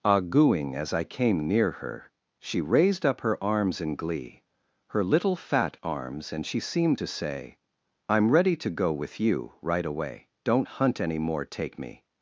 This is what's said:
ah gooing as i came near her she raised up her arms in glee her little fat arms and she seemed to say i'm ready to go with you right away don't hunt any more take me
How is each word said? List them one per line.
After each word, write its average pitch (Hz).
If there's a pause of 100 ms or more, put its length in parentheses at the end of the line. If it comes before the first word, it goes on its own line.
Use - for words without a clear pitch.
ah 101
gooing 90
as 78
i 85
came 90
near 98
her 57 (300)
she -
raised 147
up 135
her 110
arms 101
in 78
glee 80 (460)
her 104
little 170
fat 120
arms 71
and 78
she -
seemed 165
to -
say 69 (520)
i'm 107
ready 175
to 110
go 85
with 73
you 85
right 82
away 73 (160)
don't 120
hunt -
any 82
more 80
take -
me 62 (180)